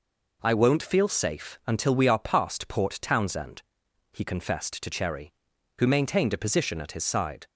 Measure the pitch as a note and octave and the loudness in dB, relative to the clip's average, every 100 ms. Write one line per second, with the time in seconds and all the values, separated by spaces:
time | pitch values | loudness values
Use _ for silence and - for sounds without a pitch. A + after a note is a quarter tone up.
0 | _ _ _ _ A2 A2+ A#2+ D#3 - F#3 | _ _ _ _ 0 6 6 6 2 2
1 | G3+ - E2 D#2 - - - A2+ C#3+ B2+ | 2 0 -2 -4 -12 -12 -4 0 2 4
2 | B2+ A2 - E3 F2 - - - G2 - | 4 4 2 0 0 -8 -6 -2 -2 -4
3 | - B2+ G2 E2 C2 G#1+ _ _ _ _ | 0 0 0 -4 -8 -14 _ _ _ _
4 | _ - - F#2 - E2 - - - - | _ -8 -4 -4 -4 -4 -6 -8 -8 -4
5 | F2+ D2 D2+ _ _ _ _ - B2 C#3+ | -4 -4 -10 _ _ _ _ -2 0 2
6 | C#3 G3+ B2+ G2 G#2+ F3 - D#2+ D2 - | 2 0 0 0 0 0 -2 -6 -8 -8
7 | - A2 D#2+ B1+ - | -4 -2 -4 -8 -18